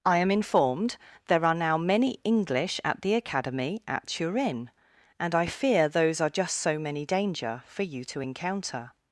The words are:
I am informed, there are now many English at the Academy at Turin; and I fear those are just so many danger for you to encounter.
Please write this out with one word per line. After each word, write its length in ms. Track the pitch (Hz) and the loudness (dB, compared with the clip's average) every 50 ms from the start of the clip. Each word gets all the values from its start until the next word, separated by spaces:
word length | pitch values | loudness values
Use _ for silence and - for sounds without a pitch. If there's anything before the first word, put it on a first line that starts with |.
| _ | _
I 120 | 185 175 | 4 4
am 140 | 175 180 190 | 4 4 4
informed, 640 | 196 214 202 - - 185 143 127 127 156 214 240 - - - - - - _ | 2 2 0 4 4 4 4 4 2 -2 -2 -4 -6 -8 -18 -20 -20 -20 _
there 180 | - 180 165 165 | 2 2 4 4
are 80 | 165 165 | 2 2
now 240 | 170 170 160 160 | 2 2 0 0
many 400 | 160 170 180 196 220 254 262 - - _ | 2 2 2 4 4 2 0 -2 -2 _
English 580 | 214 226 220 196 - 131 127 160 190 - - - | 2 2 2 2 2 0 0 0 -2 -6 -4 -2
at 180 | 147 - - | -4 -4 -2
the 120 | - 190 214 | 0 0 0
Academy 680 | 233 - - - 135 127 135 127 135 127 147 190 226 _ | 0 -2 -2 -4 -2 -2 -2 -4 -2 -2 -4 -4 -6 _
at 220 | - 135 - - | -6 -6 -6 -4
Turin; 640 | - - - 170 165 190 247 277 220 135 113 120 123 _ _ _ _ _ _ _ _ _ _ | -8 -6 -4 -4 -2 -2 -2 -2 -2 -4 -6 -8 -10 _ _ _ _ _ _ _ _ _ _
and 160 | 170 170 170 | -4 0 0
I 100 | 165 170 | 0 0
fear 420 | 165 - - - 269 240 175 156 151 | 0 -4 -2 0 2 4 4 4 4
those 320 | - 170 160 160 160 - | 2 2 2 2 2 0
are 80 | 165 151 | -2 0
just 260 | - - 185 170 - | 0 -2 -2 -2 -4
so 220 | - - 175 156 | -2 -2 -2 -2
many 260 | 156 156 147 147 147 147 | -2 -4 -6 -6 -6 -4
danger 600 | - 185 190 208 202 165 - 123 113 113 123 - | -2 0 0 0 -2 -4 -4 -4 -6 -6 -8 -10
for 160 | - - - | -14 -6 -6
you 240 | 202 180 143 123 120 | -6 -4 -6 -10 -10
to 160 | - - 143 | -8 -8 -6
encounter. 720 | 135 131 131 - 156 180 196 202 185 - - 127 117 120 _ _ _ _ | -6 -6 -8 -6 -4 -4 -4 -4 -6 -6 -8 -8 -10 -12 _ _ _ _